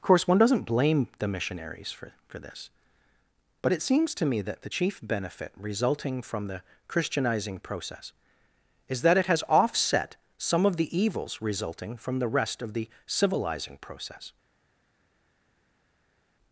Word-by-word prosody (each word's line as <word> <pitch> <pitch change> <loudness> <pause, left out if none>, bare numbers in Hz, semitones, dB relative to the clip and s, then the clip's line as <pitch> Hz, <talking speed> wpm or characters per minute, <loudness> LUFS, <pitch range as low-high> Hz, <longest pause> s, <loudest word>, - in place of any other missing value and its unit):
Of - - -12
course 185 -1 +7
one 180 +2 +6
doesn't 230 0 +6
blame 130 +3 +3
the 105 - -1
missionaries 90 -4 -5
for - - -14
for - - -13
this; - - -13 0.9
but - - +2
it 170 -3 +1
seems 300 +4 +3
to 170 - 0
me 120 -7 +1
that 95 - -8
the - - -8
chief 190 +2 -1
benefit 100 -5 -5
resulting 125 +7 -2
from 105 -3 -6
the 95 -2 -8 0.3
Christianizing 115 - -1
process - - -9 0.7
is 130 -2 -3
that 170 +4 +7
it 190 - +4
has 170 -3 +3
offset 195 +9 +4 0.2
some 170 +3 +2
of 200 -4 +3
the 165 +1 -1
evils 205 - -1
resulting 110 +1 -4
from 130 +3 -4
the 125 -2 0
rest 110 +1 0
of 115 -3 -7
the 115 -1 -4 0.2
civilizing 80 - 0
process. - - -11
130 Hz, 150 wpm, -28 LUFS, 105-175 Hz, 0.9 s, course